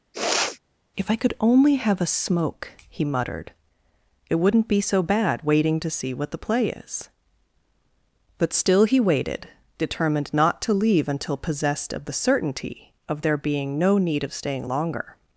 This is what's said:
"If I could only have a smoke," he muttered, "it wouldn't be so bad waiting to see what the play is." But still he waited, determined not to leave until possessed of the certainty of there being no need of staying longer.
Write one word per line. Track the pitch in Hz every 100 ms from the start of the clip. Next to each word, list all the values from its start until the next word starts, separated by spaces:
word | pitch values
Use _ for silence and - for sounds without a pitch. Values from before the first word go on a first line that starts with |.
| _ - - - - - _ _ _ -
"If | -
I | 226
could | 247 -
only | 226 254 285
have | 277 220 190
a | 170
smoke," | - - 175 156 - - - -
he | -
muttered, | 147 135 120 80 - _ _ _ _ _ _ _ _
"it |
wouldn't | 165 185 226 220
be | 202
so | - 190
bad | 170 208 214 120
waiting | 147 151 156 156
to | 160
see | - 131
what | 127 147
the | 156
play | - 233 214
is." | - - - - _ _ _ _ _ _ _ _ _ _ _ _ _
But | 170
still | - - 185
he | 214 262
waited, | 202 139 - - - _ _ -
determined | 156 - 160 151 143
not | 151 160 -
to | -
leave | 202 220 185 143
until | 139 - 139
possessed | - 143 147 143 -
of | -
the | 143
certainty | 135 - 277 156 131 - - - _ -
of | 151
there | 156 151
being | 151 143 139 143
no | 185 202
need | 175 147
of | 139
staying | - - 135 123
longer. | 131 165 - - - _